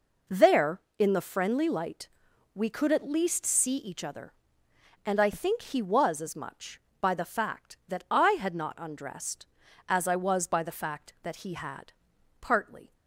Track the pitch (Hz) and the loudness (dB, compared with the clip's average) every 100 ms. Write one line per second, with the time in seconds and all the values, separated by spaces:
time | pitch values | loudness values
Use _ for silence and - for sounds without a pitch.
0 | _ _ _ 190 349 269 151 185 _ _ | _ _ _ 6 8 8 2 -4 _ _
1 | 202 190 - 196 185 254 330 185 165 - | 2 4 0 -2 0 0 0 -2 -6 -10
2 | - _ _ _ _ 190 220 - 294 302 | -18 _ _ _ _ -4 -4 0 2 2
3 | 269 311 339 - - - 254 269 208 170 | 0 -2 0 -2 0 2 2 -2 -6 -10
4 | 156 - - _ _ _ _ _ _ _ | -10 -10 -16 _ _ _ _ _ _ _
5 | - 196 208 - 359 466 - 262 190 220 | -2 2 2 2 -2 -2 -2 -4 2 2
6 | 262 147 156 160 - _ - - _ _ | 2 0 -8 -8 -12 _ -18 -18 _ _
7 | 190 180 170 - 208 - _ - _ 180 | -2 -2 -4 -4 -4 -6 _ -20 _ -10
8 | - 247 359 392 190 170 156 - 165 147 | 0 4 4 2 -2 -4 -6 -8 -12 -10
9 | 139 - - - - _ _ - - 185 | -12 -8 -10 -10 -16 _ _ -20 -2 0
10 | 175 180 190 185 175 170 165 - 160 147 | 2 0 2 0 0 -2 -2 -8 -8 -8
11 | - _ 175 - 196 160 156 135 - _ | -14 _ -12 -10 -10 -8 -10 -12 -18 _
12 | _ _ _ _ - 220 - - - _ | _ _ _ _ 0 0 0 -20 -20 _